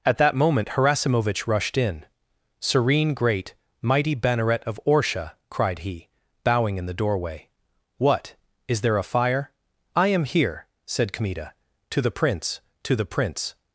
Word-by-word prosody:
At - - +3
that 150 -3 +5
moment 140 -6 +3
Harasimovich 130 -6 +2
rushed 110 +2 0
in. 100 -12 -1 0.5
"Serene 145 +4 +3
great 115 -7 0 0.3
mighty 145 +5 +2
banneret 115 -2 +1
of 110 -2 -6
Orsha!" 150 -1 +2 0.2
cried 90 -3 -1
he, 85 -1 -9 0.3
bowing 115 -5 +2
in 90 -1 -6
the 90 - -5
doorway. 90 -5 -3 0.5
"What? - - +1 0.3
Is 120 -4 -1
there 110 -2 +3
a 100 - 0
fire? 125 +7 0 0.4
I 175 +3 +5
am 185 -5 +2
here!" 125 - 0 0.2
said 100 - -1
Kmita. 95 -9 -5 0.4
"To - - 0
the - - +1
prince! - - -1 0.2
to - - +1
the - - -1
prince!" - - -3
120 Hz, 150 wpm, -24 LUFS, 100-140 Hz, 0.5 s, that